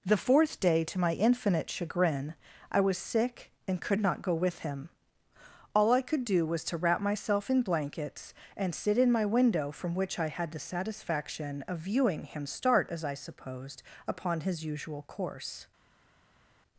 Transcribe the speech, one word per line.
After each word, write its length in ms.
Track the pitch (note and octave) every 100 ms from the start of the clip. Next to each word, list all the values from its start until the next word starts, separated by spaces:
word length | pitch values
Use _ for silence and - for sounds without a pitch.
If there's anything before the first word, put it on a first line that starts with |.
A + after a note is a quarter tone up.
The 140 | F#3 G3+
fourth 420 | - C#4 D#4 -
day 240 | F3+ E3
to 140 | E3 F#3
my 140 | F3
infinite 560 | E3 A3+ B3 G#3 E3+ -
chagrin, 640 | - D#3+ F3 F3 C#3 D3 - - - -
I 80 | G3+
was 180 | G3 F#3
sick 540 | - A3+ B3 - - _ -
and 120 | F3+
could 200 | - G#3
not 240 | G3+ C#3+
go 100 | F3+
with 260 | E3 F3+ -
him. 300 | D3+ C#3 C3+ _ _ _ _ _ - - -
All 180 | G#3+ G#3+
I 80 | B3
could 240 | C4 D4+
do 180 | A#3 F#3
was 200 | D#3+ E3
to 120 | - E3
wrap 240 | F3 E3+
myself 500 | G3+ G3+ - G3+ -
in 100 | C4
blankets 720 | A3 E3 D3 - D3+ - - - - -
and 180 | F#3
sit 220 | - G#3+ G#3+
in 160 | B3
my 140 | A#3 G#3
window 440 | A#3 B3+ F3 C#3+
from 240 | - F3
which 240 | F3 F#3+ -
I 100 | D#3+
had 240 | - E3+
the 60 | D#3+
satisfaction 1080 | - F3+ F#3+ G#3 - D3+ - - D3 C#3+ -
of 120 | E3+
viewing 440 | E3+ A#3 A#3+ D#3
him 220 | - D3+ C#3+
start 420 | - B3+ A#3 -
as 140 | E3
I 80 | D3+
supposed 720 | C#3+ - - C3+ C3 C3+ - - - -
upon 320 | - F3 E3
his 240 | D#3+ E3
usual 380 | D#3+ D3 D#3 D3
course. 640 | - - F3+ - - - - _ _ _ _ _ _ _ _ _ _